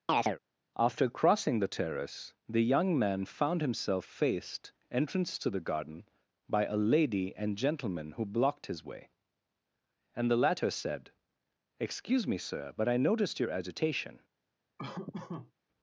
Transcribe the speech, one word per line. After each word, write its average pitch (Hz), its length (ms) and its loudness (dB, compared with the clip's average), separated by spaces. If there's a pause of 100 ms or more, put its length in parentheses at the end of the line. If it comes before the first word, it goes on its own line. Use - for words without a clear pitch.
(760)
After 123 320 2
crossing 156 520 4
the 101 80 2
terrace, 73 640 -4 (160)
the 113 140 4
young 156 340 4
man 98 300 2
found 160 340 0
himself 107 440 0
faced, - 680 -2 (180)
entrance 156 460 -2
to - 140 -2
the 95 100 -2
garden, 78 440 -6 (440)
by 104 160 4
a 107 120 -2
lady 107 580 2
and 104 240 -4
gentleman 104 540 -2
who 113 120 -4
blocked 117 420 -2
his 82 160 -6
way; 55 280 -12 (1040)
and 120 160 0
the 120 80 4
latter 135 320 2
said: 73 400 -6 (720)
"Excuse 214 440 -2
me, 110 120 0
sir, 71 400 -6
but 110 100 2
I 120 80 4
noticed 175 460 2
your 107 100 0
agitation. 92 680 -4 (1600)